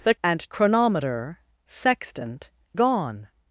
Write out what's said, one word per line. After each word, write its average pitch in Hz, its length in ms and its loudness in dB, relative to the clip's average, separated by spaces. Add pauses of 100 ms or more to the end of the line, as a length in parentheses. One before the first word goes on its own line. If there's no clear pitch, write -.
The 220 200 4
and 170 260 -2
chronometer, 175 920 0 (260)
sextant, - 840 -4 (220)
gone. 156 560 0 (220)